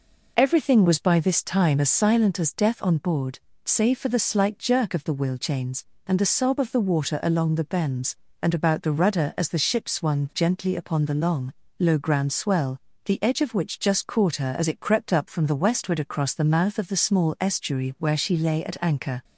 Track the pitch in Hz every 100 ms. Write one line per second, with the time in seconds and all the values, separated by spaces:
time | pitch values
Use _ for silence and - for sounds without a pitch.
0 | _ _ _ - 269 330 - 240 175 156
1 | 185 170 170 175 - 190 170 143 143 -
2 | 214 233 214 185 156 - 208 240 180 160
3 | 180 156 131 - _ - - - 226 254
4 | 247 226 - 202 196 202 - 247 214 160
5 | - 139 135 127 - 139 127 131 - -
6 | - 185 202 - 254 269 240 254 190 165
7 | 143 151 - 165 160 160 156 180 151 127
8 | 127 - - - 170 160 165 156 160 147
9 | 190 190 147 - 165 160 - 233 - -
10 | 160 143 139 - 170 180 185 180 - 160
11 | 147 147 165 151 127 - - _ 170 156
12 | 156 143 139 - - 185 135 131 - -
13 | - 196 220 262 285 208 - - 202 196
14 | - - 190 - 131 - 160 - - 214
15 | - 170 - - 151 139 190 240 - 160
16 | 143 - 139 - 151 160 190 208 175 190
17 | - 196 165 - 190 - - 135 131 -
18 | 160 151 - 170 160 156 - - 175 143
19 | - 127 _